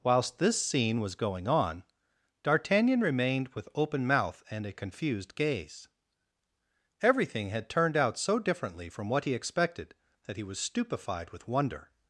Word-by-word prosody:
Whilst 125 0 +3
this 220 +6 +4
scene 120 -5 +2
was 100 -3 -4
going 95 -5 -3
on, 85 +3 +2 0.6
D'Artagnan 205 - +4
remained 130 - +1
with 105 -5 -10
open 150 -3 0
mouth 140 0 +2
and 110 -1 -6
a 100 - -7
confused 100 - -5
gaze. 140 - -3 1.1
Everything 205 - +3
had 110 0 -5
turned 165 -2 +3
out 145 - +3
so 205 +5 +2
differently 90 - -3
from 105 +4 -8
what 140 +3 +1
he 135 - 0
expected 170 +8 -2 0.3
that - - -10
he 110 - -5
was 95 -1 -8
stupefied 100 - -4
with - - -17
wonder. 135 +2 -2
130 Hz, 155 wpm, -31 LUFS, 105-160 Hz, 1.1 s, this